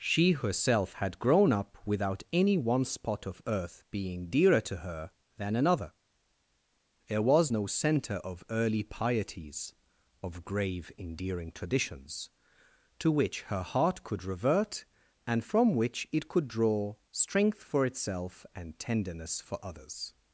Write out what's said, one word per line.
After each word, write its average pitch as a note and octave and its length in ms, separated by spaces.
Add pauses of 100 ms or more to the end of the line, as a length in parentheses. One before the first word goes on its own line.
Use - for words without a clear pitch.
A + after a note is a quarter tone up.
She F3 280
herself A#2 640
had F#2+ 260
grown D#3 340
up G2+ 320
without G2 380 (100)
any F#3+ 240
one B2+ 280
spot - 420
of - 180
earth G2 460
being F2+ 380
dearer D3 320
to - 160
her E2 340 (240)
than G#2 220
another: C3+ 340 (1160)
there G#2+ 140
was C#3 300
no A2 160
centre C3+ 560
of F#2 300
early A2+ 320
pieties, G#2 920 (500)
of F2 220
grave F#2+ 540
endearing E2+ 520
traditions, F2 760 (680)
to D#3+ 120
which C#3+ 340
her F#2+ 180
heart D#3 400
could F#2 200
revert A#2+ 640 (420)
and A#2 160
from G#3+ 360
which - 340
it D#3 160
could D3+ 220
draw G#2+ 480 (160)
strength - 500
for C3+ 220
itself F#2 680
and E2 280
tenderness F2+ 580
for - 260
others. - 480 (200)